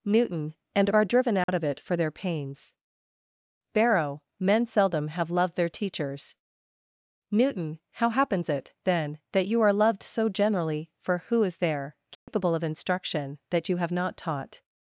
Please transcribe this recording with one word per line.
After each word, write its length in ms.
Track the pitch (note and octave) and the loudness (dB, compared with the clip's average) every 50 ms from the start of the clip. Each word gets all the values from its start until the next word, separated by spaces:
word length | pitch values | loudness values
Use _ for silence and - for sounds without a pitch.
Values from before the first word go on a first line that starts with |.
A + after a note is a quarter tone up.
| _ | _
Newton. 500 | G3+ G#3 A3+ A#3+ G#3+ F3+ D#3+ D3+ D#3 - _ _ _ _ | 4 4 4 4 2 -2 -4 -6 -6 -8 _ _ _ _
And 160 | G3+ G3+ G3+ | 0 2 4
are 140 | G3+ G#3+ G#3+ | 4 2 2
driven 320 | F#3 - B3 B3+ A#3+ G#3 | 4 2 2 2 4 0
out 180 | F#3+ F3+ - F3+ | 0 0 0 -2
of 120 | E3+ D#3+ | -2 0
it 160 | D3 C#3 - | -2 -4 -4
for 160 | - - F#3 | -4 -4 -2
their 140 | E3+ E3 D#3 | 0 0 -2
pains. 640 | - - - F#3 E3+ D3+ C#3+ C3+ C#3 - - - _ _ _ _ _ _ _ _ _ _ _ _ _ _ _ _ _ _ _ _ _ | -4 -6 -6 -4 -4 -4 -6 -8 -10 -12 -16 -20 _ _ _ _ _ _ _ _ _ _ _ _ _ _ _ _ _ _ _ _ _
Barrow. 500 | G#3+ A3+ A#3+ A3 F3 D3+ C#3+ C#3 D3 _ _ _ _ | 2 4 4 4 2 0 -2 -6 -10 _ _ _ _
Men 260 | F#3 F#3 G#3 A3+ A#3+ | 2 2 2 2 2
seldom 440 | A3+ - G#3+ G3 F#3+ E3+ D3+ D3 D#3 | 0 2 2 2 2 2 -2 -4 -4
have 200 | D3+ F3+ E3 D#3+ | -2 -4 -4 0
loved 260 | E3+ F3 F3+ F3+ - | 0 0 0 0 0
their 140 | - F3 E3+ | -2 -2 -2
teachers. 640 | - - G#3+ G3 - - D3+ C#3 C#3 C#3+ - - - _ _ _ _ _ _ _ _ _ _ _ _ _ _ _ _ _ _ _ | -2 -4 -6 -6 -4 -4 -6 -6 -6 -8 -10 -12 -14 _ _ _ _ _ _ _ _ _ _ _ _ _ _ _ _ _ _ _
Newton. 500 | G3+ G#3 B3 C#4 - F#3 E3 D#3 D#3 - _ _ | 2 2 2 2 2 -4 -6 -6 -8 -12 _ _
How 180 | _ - A#3 A#3 | _ -2 -2 0
happens 380 | A3 B3+ C#4 - G3+ F3+ E3+ | 2 0 0 0 0 -2 0
it, 240 | - D3 C#3 - - _ _ _ | -2 -4 -4 -6 -10 _ _ _
then, 340 | F#3+ F3+ E3+ D3+ D3 D3+ - _ _ - | 0 0 0 -2 -4 -8 -12 _ _ 0
that 140 | F#3+ F#3 | 0 0
you 120 | G3 A3+ A#3 | 2 2 4
are 120 | A3 G#3 G3 | 4 4 4
loved 280 | G3+ G#3+ A3+ A3 G3+ | 4 4 2 2 0
so 280 | - - - A#3 A3 A3 | -8 -6 -2 -2 -2 0
generally; 640 | F#3 - G3+ G#3+ G#3 F#3 E3 D#3+ D3+ D3+ D#3+ _ _ | 2 2 2 2 2 0 0 -2 -2 -4 -6 _ _
for 220 | _ _ - F3+ F3 - | _ _ -2 -2 -2 -2
who 160 | - A#3 A#3 G#3+ | -2 0 2 2
is 140 | F#3 - | 0 0
there, 400 | - F3+ E3 D3+ C#3+ C#3 D3 _ _ _ _ | -2 -2 -2 -2 -4 -6 -8 _ _ _ _
capable 440 | - _ _ - - G3+ F3+ F3 E3 | -20 _ _ -6 -4 -2 0 0 0
of 80 | D#3+ E3 | 0 -2
instruction, 720 | D#3 D#3 - - - F3+ F#3 - - - D#3 C#3+ C#3 C#3+ - _ _ | -4 -4 -4 -2 -4 -4 -2 -2 -4 -4 -4 -6 -6 -10 -14 _ _
that 180 | - E3+ E3 - | -4 -2 0 0
you 80 | F3+ | -2
have 140 | F3 F3+ E3 | -2 0 -2
not 260 | F3 F3+ F3+ F#3 - | -2 -2 -2 -4 -6
taught 460 | - - E3+ D3+ C3+ - - - - _ _ _ _ _ | -6 -6 -6 -6 -6 -6 -10 -14 -20 _ _ _ _ _